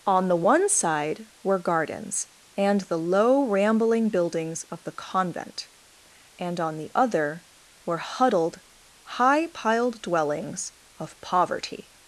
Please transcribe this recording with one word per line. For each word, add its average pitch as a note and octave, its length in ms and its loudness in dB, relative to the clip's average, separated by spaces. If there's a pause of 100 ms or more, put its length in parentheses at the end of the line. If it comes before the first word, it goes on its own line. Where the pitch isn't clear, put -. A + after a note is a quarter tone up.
On F#3 240 4
the F3+ 60 4
one A#3+ 320 4
side D#3 600 -2 (160)
were F#3+ 160 0
gardens - 680 -2 (300)
and G3+ 240 2
the F3+ 160 -4
low G3+ 460 2
rambling A3 640 2
buildings E3 640 -2
of E3+ 120 -14
the - 80 -8
convent, - 800 -6 (680)
and F3 200 -6
on D#3+ 180 -2
the D#3 180 -10
other E3+ 500 0 (400)
were E3+ 140 -2
huddled F3+ 640 0 (420)
high D4 460 2
piled A3+ 520 -2
dwellings D#3+ 720 -2 (260)
of - 220 -12
poverty. - 720 -2 (140)